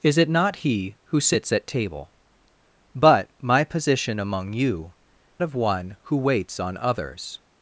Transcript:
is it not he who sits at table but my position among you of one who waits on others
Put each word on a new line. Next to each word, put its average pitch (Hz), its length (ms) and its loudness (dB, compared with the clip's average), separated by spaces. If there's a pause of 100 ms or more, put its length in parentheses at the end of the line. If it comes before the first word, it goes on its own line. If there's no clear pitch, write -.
is 147 140 4
it 165 120 4
not 175 280 0
he 98 480 -2
who 147 160 0
sits - 300 0
at 107 160 0
table 87 420 -6 (880)
but 131 340 6 (120)
my 127 220 2
position 135 540 -2
among 101 360 -4
you 98 380 -2 (500)
of 160 120 -4
one 95 500 -2
who 151 120 -2
waits 131 440 0
on 92 160 -4
others - 640 -6 (220)